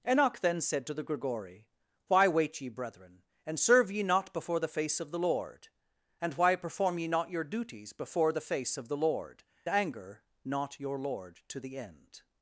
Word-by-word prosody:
Enoch 255 0 +5
then 175 -2 +1
said 140 -4 0
to 150 - -3
the 155 +1 -5
Grigori, 110 - -5 0.4
"Why 190 +1 +8
wait 160 -3 +1
ye, 130 -2 -7
brethren, 95 -7 -11 0.2
and 155 0 -3
serve 245 -2 +8
ye 205 +1 -2
not 190 0 +2
before 170 0 -2
the 160 - -1
face 155 -1 -1
of 165 -3 -8
the 175 - -4
Lord, 180 - -2 0.5
and 170 -2 -2
why 180 +3 +6
perform 180 0 -1
ye 165 - -3
not 165 +1 0
your 165 -2 -2
duties 145 - -7
before 160 +3 +1
the 155 - -2
face 130 0 -2
of 130 -4 -9
the 145 - -3
Lord, 160 +2 -1 0.3
anger 110 - -1 0.2
not 140 +1 -4
your 140 0 -4
Lord 95 -11 -7
to 135 - -7
the 130 0 -10
end?" 100 - -13
155 Hz, 195 wpm, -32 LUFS, 130-175 Hz, 0.5 s, Why